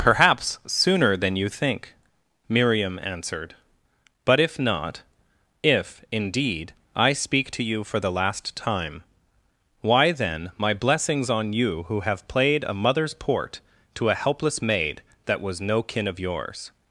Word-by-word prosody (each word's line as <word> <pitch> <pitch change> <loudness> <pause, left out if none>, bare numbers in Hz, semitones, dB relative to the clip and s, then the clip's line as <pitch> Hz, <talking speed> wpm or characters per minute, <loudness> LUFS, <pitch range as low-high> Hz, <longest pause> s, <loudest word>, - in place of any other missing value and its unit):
"Perhaps - - +6
sooner 180 - +4
than 95 0 0
you 95 +1 0
think," 100 - -3 0.6
Miriam 110 -5 +2
answered. 90 -3 -7 0.7
"But 130 +3 +6
if 160 0 +2
not, 110 - -2 0.6
if, - - +2
indeed, 105 - -2 0.2
I 130 - +5
speak 135 -1 0
to 125 - -3
you 110 -2 -3
for 110 +1 -3
the 95 -2 -2
last 95 +2 -2
time, - - -4 0.8
why, 125 +9 +6
then, 90 - -4
my 105 +1 +1
blessings 140 +4 +1
on 110 -3 -1
you 110 -8 -1
who 105 +5 -4
have 100 -2 -4
played 140 +3 +3
a 105 - -4
mother's 130 +10 +1
port - - -4 0.3
to - - -1
a - - +4
helpless 145 +1 -1
maid 105 -10 0 0.2
that - - 0
was 95 -2 -7
no 110 +3 0
kin 115 -3 -4
of 95 -1 -5
yours. 90 -1 -7
110 Hz, 150 wpm, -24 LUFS, 95-130 Hz, 0.8 s, Perhaps